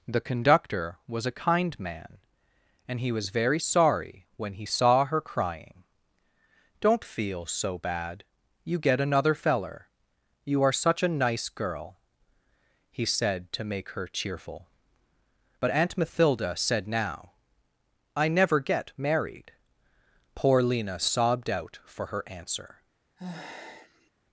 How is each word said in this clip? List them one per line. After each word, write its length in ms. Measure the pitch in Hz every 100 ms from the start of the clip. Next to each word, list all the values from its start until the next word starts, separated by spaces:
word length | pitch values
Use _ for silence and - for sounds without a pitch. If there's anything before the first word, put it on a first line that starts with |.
| -
The 140 | 113
conductor 760 | - 123 120 165 - 98 82 - -
was 180 | 113
a 60 | 120
kind 480 | - - 170 180 -
man 380 | 90 82 82 - _ _ _ _ _ _ -
and 120 | 120
he 120 | 127
was 180 | 113 101
very 300 | 113 117 160
sorry 680 | - 175 160 98 87 - _
when 180 | - 104
he 120 | 95
saw 400 | 104 - 123 127
her 160 | 139 156
crying. 640 | - - 90 82 - 90 _ _ _ _ _ _ _ _ _ _
"Don't 240 | 214 233
feel 400 | - - 104 90
so 320 | 82 - 98 90
bad, 480 | 90 87 85 95 - _ _ _
you 140 | - 170
get 200 | 143 127
another 360 | 139 139 147
feller, 520 | 151 160 123 87 - - _ _ _ _ _
you 200 | - 143
are 100 | 135
such 300 | - 165 165
a 140 | 180 156
nice 300 | 123 117 -
girl," 520 | - 101 76 82 - _ _ _ _ _ _ _ _ _
he 160 | -
said 480 | 113 - 113 95 90
to 100 | -
make 260 | 104 98 -
her 180 | - 90
cheerful. 600 | - 101 87 - 78 - _ _ _ _ _ _ _ _ _
"But 100 | 123
Aunt 280 | 143 175 -
Mathilda 580 | 160 - 160 120 92 87
said 300 | - 113 98
now, 460 | 113 101 71 - _ _ _ _ _ _ _ _
I 120 | - 156
never 320 | 170 190 151
get 340 | 135 156 - -
married," 540 | 139 160 85 - - _ _ _ _ _ _ _ _
poor 300 | - 139 131
Lena 340 | 123 123 101 90
sobbed 520 | - 127 120 123 117
out 280 | 95 80 -
for 220 | - - 98
her 200 | 101 -
answer. 540 | 92 82 - - - _ _ _ _ 185 165 - - - - - _ _ _ _